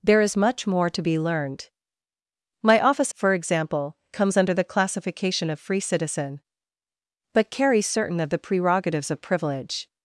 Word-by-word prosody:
There 215 +2 +6
is 210 0 +1
much 215 +5 +1
more 180 -4 +1
to 180 - -4
be 165 -2 0
learned. 155 -4 -4 0.9
My 220 0 +7
office 280 +1 +3
for 195 -2 +2
example, 160 -4 -2 0.2
comes 195 -2 +1
under 190 -2 +3
the 185 - +1
classification 185 -2 -1
of 150 - -6
Free 195 +4 -3
Citizen, 150 -6 -3 0.9
but 220 -1 +3
carries 255 -7 +3
certain 210 -6 -1
of 160 -3 -3
the 170 - 0
prerogatives 180 -6 0
of 155 - -4
Privilege." 150 -8 -4
180 Hz, 155 wpm, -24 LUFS, 160-205 Hz, 0.9 s, My